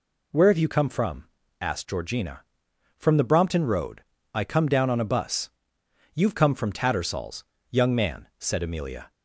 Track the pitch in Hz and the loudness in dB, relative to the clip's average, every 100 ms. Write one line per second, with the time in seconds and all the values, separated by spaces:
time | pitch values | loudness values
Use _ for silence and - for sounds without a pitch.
0 | _ _ _ 143 196 165 160 - 139 - | _ _ _ 4 6 6 2 2 0 -2
1 | 104 69 - _ _ _ 87 73 - 92 | -4 -6 -16 _ _ _ -6 -6 -4 -6
2 | 85 120 85 69 _ _ _ _ _ _ | -4 -4 -6 -10 _ _ _ _ _ _
3 | - 151 117 156 185 170 143 92 62 55 | 2 2 4 4 4 0 0 0 -2 -12
4 | _ _ _ 110 101 156 156 135 131 120 | _ _ _ -6 0 0 2 2 2 0
5 | 107 123 - - - _ _ _ _ _ | 0 -2 -2 -8 -8 _ _ _ _ _
6 | _ - 202 - 147 131 107 - 127 107 | _ -2 -2 2 0 2 -4 -2 -2 -2
7 | 85 71 55 - _ _ _ 123 123 120 | -4 -8 -10 -16 _ _ _ 0 2 2
8 | 98 64 55 _ - 90 85 82 69 64 | 0 -4 -18 _ -6 -4 -4 -4 -6 -10
9 | - _ | -16 _